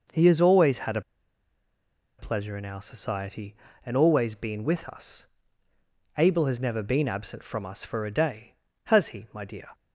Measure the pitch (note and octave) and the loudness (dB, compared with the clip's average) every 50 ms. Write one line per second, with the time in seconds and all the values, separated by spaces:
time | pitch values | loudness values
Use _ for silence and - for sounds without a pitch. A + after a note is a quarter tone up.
0 | _ _ _ D#3+ E3 F3+ E3+ D3 F3 F3+ F#3+ F#3+ E3+ C#3+ B2+ - - - G#2 A2 | _ _ _ 6 6 6 6 6 6 6 8 6 6 4 2 0 -4 -4 -4 -4
1 | - _ _ _ _ _ _ _ _ _ _ _ _ _ _ _ _ _ _ _ | -6 _ _ _ _ _ _ _ _ _ _ _ _ _ _ _ _ _ _ _
2 | _ _ _ _ - - A#2 G#2 G2+ G#2 G2+ G2+ G2+ G2 G2 F#2+ - - - - | _ _ _ _ -8 -6 -4 -4 -4 -6 -8 -8 -8 -8 -10 -10 -12 -12 -12 -8
3 | - - G#2 G2 G2 G2 - - G#2 G2+ - _ - - - _ _ B2+ A#2+ C3 | -6 -6 -4 -4 -6 -8 -10 -10 -12 -12 -14 _ -20 -20 -20 _ _ -2 2 4
4 | D3+ E3+ D#3+ C3+ A#2+ A2+ G#2+ _ - A2 G#2+ G#2 G#2+ C#3+ F3 F3 - - - - | 4 6 4 4 0 -2 -4 _ -8 -6 -6 -4 -2 -4 -4 -4 -6 -14 -14 -12
5 | - - - - - _ _ _ _ _ _ _ _ _ _ _ _ _ _ _ | -12 -12 -12 -14 -18 _ _ _ _ _ _ _ _ _ _ _ _ _ _ _
6 | _ _ _ - D#3 F#3+ E3+ E3+ D3+ C3+ B2+ A#2 C3 B2 A2 A2+ G#2 A2 B2+ D3 | _ _ _ 2 2 2 4 2 0 0 -2 -2 -4 -4 -4 -4 -2 0 0 0
7 | D3+ B2 G2 G2+ G#2 - - - - - - A2 G2 F#2 F#2+ - - - - A2+ | 0 0 -2 -4 -6 -10 -14 -14 -12 -8 -8 -8 -6 -8 -10 -10 -8 -6 -6 -6
8 | G#2+ G#2+ G#2 D3 D#3+ D3 A2 G#2+ A2 _ _ _ _ _ _ _ _ - A3+ G#3 | -6 -2 0 0 0 0 -2 -8 -18 _ _ _ _ _ _ _ _ 4 4 4
9 | - - - G2 A2+ - - A2 G#2 F#2+ A2 F#2 - - - _ _ _ | 4 2 -10 -14 -16 -14 -12 -12 -10 -10 -10 -14 -14 -16 -20 _ _ _